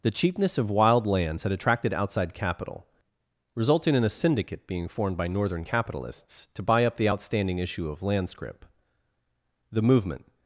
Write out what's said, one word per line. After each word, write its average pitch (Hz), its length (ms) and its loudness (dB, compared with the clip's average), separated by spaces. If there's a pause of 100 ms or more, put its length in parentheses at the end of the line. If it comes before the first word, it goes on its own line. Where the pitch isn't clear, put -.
The 117 80 2
cheapness 180 460 0
of 110 120 0
wild 107 360 4
lands 87 380 0
had 101 80 -2
attracted 113 420 0
outside 92 400 -2
capital, - 540 -6 (640)
resulting 147 400 2
in 127 100 4
a 107 60 2
syndicate - 560 0
being 87 220 -4
formed 98 280 -4
by 85 120 -2
Northern 90 360 -2
capitalists - 920 -6
to 104 100 -10
buy 117 220 4
up 120 100 0
the 107 140 2
outstanding 98 500 0
issue 87 320 -4
of 76 140 -8
land 98 260 0
scrip. - 360 -14 (1040)
The 110 100 0
movement 107 460 2 (180)